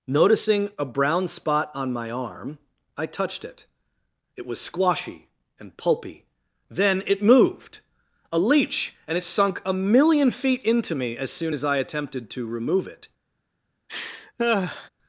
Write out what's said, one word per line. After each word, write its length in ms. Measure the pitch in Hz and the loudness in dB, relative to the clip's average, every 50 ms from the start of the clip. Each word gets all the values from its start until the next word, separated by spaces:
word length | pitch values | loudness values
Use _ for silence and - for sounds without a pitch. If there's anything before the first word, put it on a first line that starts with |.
| _ | _
"Noticing 600 | - 135 147 170 202 220 - - 214 208 202 202 202 - - | 0 4 4 6 6 6 4 4 2 2 0 0 -4 -4 -8
a 60 | 147 | -8
brown 420 | 135 117 139 139 147 160 185 190 | -4 0 0 0 2 2 0 -2
spot 440 | 170 - - _ 156 151 151 151 151 - | -2 -6 -4 _ 0 0 0 -2 -2 -6
on 180 | 139 135 131 123 | -6 -6 -4 -4
my 160 | 120 117 113 | -6 -6 -6
arm, 480 | 117 127 127 104 90 85 98 135 156 - _ _ _ _ _ _ _ | -6 -6 -6 -8 -10 -10 -12 -12 -12 -14 _ _ _ _ _ _ _
I 80 | - 160 | -8 -8
touched 400 | 156 - - 196 180 - - - | -6 -4 -4 -4 -4 -4 -8 -10
it. 220 | 90 - - - _ _ _ _ _ _ _ _ _ _ _ _ _ _ | -12 -14 -18 -20 _ _ _ _ _ _ _ _ _ _ _ _ _ _
It 120 | - 123 | -14 -8
was 120 | 127 120 - | -6 -4 -4
squashy 680 | - - - 170 190 180 165 - - 117 92 80 _ _ _ _ _ _ _ _ | -4 -4 -2 2 2 2 2 0 -4 -8 -12 -14 _ _ _ _ _ _ _ _
and 180 | 107 95 _ | -20 -20 _
pulpy. 480 | - - 175 156 - - 98 80 - _ _ _ _ _ _ _ _ _ _ | -2 0 0 0 0 -2 -14 -16 -16 _ _ _ _ _ _ _ _ _ _
Then 320 | - 143 202 202 190 190 196 | -2 0 0 2 0 0 0
it 160 | - 196 196 | 0 -2 2
moved! 600 | 208 202 254 262 202 123 - - - - - - _ _ _ _ _ _ _ _ _ _ | 6 8 8 8 8 4 2 -8 -16 -20 -20 -20 _ _ _ _ _ _ _ _ _ _
A 80 | - | -2
leech 580 | 170 185 226 294 302 233 123 - - - - _ _ _ - | 0 2 4 4 2 2 2 -2 -4 -4 -4 _ _ _ -6
and 80 | 160 | -4
it 80 | 175 170 | -2 0
sunk 360 | - - - 202 196 180 - - | 0 2 2 2 0 0 -4 -4
a 80 | 190 | -4
million 580 | 190 185 190 196 214 262 294 320 320 294 285 254 | -2 -2 2 4 6 6 6 6 4 4 4 2
feet 320 | - - - 269 254 - | 0 0 0 0 0 0
into 320 | - 214 233 240 - - 160 | 0 0 0 2 0 -2 -4
me 220 | 135 127 117 117 | -4 -4 -4 -4
as 160 | - 139 135 | -4 -4 -4
soon 220 | - - 165 165 | -2 -2 -2 -2
as 120 | 151 135 135 | -4 -2 -2
I 140 | 147 139 | 0 0
attempted 520 | 139 127 131 - 151 147 143 - 127 117 - | 0 -2 -2 -4 -6 -6 -6 -8 -10 -8 -8
to 140 | - 131 120 | -8 -8 -6
remove 420 | 110 117 117 117 135 175 190 139 | -6 -6 -4 -2 0 0 0 -2
it. 200 | 92 82 _ - - _ _ _ _ _ _ _ _ _ _ _ _ _ _ _ _ - - - - - - - - _ - 233 240 226 196 185 156 - - - - _ _ _ | -4 -14 _ -20 -20 _ _ _ _ _ _ _ _ _ _ _ _ _ _ _ _ -12 -10 -10 -10 -14 -16 -20 -20 _ -2 0 2 2 0 0 -4 -6 -12 -18 -20 _ _ _